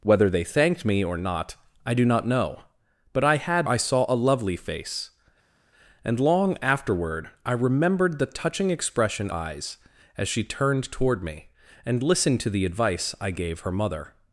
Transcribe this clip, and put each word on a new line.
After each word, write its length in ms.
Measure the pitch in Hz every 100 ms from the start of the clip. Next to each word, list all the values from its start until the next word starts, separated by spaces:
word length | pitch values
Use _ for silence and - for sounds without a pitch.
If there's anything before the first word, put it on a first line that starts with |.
Whether 280 | 101 104 101
they 120 | 87
thanked 400 | 87 147 160 175
me 200 | 113 98
or 120 | 90
not 400 | 87 92 85 - - _ _
I 80 | 123
do 120 | 120
not 200 | 120 117
know, 380 | 113 127 80 - - _ _ _ _
but 100 | 131
I 140 | 143 151
had 320 | 180 175 147
I 100 | 120
saw 280 | - 131 127
a 140 | 127
lovely 340 | 127 135 101 87
face, 540 | - 80 - - - _ _ _ _ _ _ _ - _
and 160 | - 117
long 360 | 143 175 196 -
afterward 720 | 131 139 - 90 82 80 80 _
I 80 | -
remembered 680 | 123 127 135 170 190 185 147
the 120 | 135
touching 380 | - 165 - 190
expression 580 | 170 - - 107 - 101
eyes, 480 | 82 80 73 - - _ _ _ -
as 120 | 101
she 160 | -
turned 460 | 101 - 139 135 127
toward 320 | - 131 110
me, 260 | 85 76 - _ - -
and 180 | - 120
listened 380 | 139 180 160 123
to 100 | 113
the 140 | 101
advice 500 | 92 85 113 85 - -
I 100 | 98
gave 300 | 87 85 82
her 120 | 95
mother. 420 | 92 104 80 73 _ _